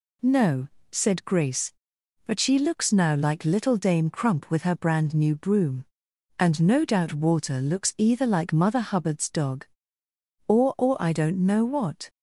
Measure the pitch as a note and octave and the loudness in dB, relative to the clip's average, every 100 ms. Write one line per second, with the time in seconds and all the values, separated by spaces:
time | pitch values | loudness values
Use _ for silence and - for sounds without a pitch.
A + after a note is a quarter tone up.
0 | _ _ B3 C4+ G3+ C3 C3+ - _ - | _ _ 0 2 2 0 -6 -14 _ -2
1 | A3 F3+ - F#3 C#3 C3 - _ _ _ | 0 -2 0 0 0 -4 -8 _ _ _
2 | _ _ - G#3 - C4+ D4 E4 - G3+ | _ _ -8 -4 0 2 0 -2 0 2
3 | E3 D3 D3 D3+ D#3 G3+ C4 A3+ G3 E3+ | 2 2 0 0 0 0 0 0 2 2
4 | D#3+ - A#3+ D3+ - D#3+ F3+ F3 E3+ D#3+ | 0 0 -2 -2 -2 -2 -2 -2 0 0
5 | D#3 D#3 D3+ D3+ F#3+ G#3 D#3 C3 - _ | 0 0 0 -2 0 0 0 -4 -12 _
6 | _ _ _ - F3 D#3 E3 C4+ D#4+ G3+ | _ _ _ 0 0 4 4 2 2 0
7 | D#3+ D3 D#3+ E3 - C3+ C3+ F#3 - - | -2 -2 0 0 -2 -4 -2 -2 -4 0
8 | A3 A#3+ B3 F#3 - D#3 F#3 B3 G#3+ F#3+ | 0 2 0 0 0 2 2 0 -2 -2
9 | D#3+ D3+ - E3+ C#3 C3+ - _ _ _ | -2 -4 -4 -2 -2 -6 -14 _ _ _
10 | _ _ _ _ - G#3+ C4 - B3+ C4 | _ _ _ _ 0 2 2 0 -2 0
11 | E3+ D#3+ D#3 F#3+ F#3 G#3 A#3 C#4+ F3+ - | -2 0 0 0 0 2 0 -2 -4 -6
12 | - _ | -16 _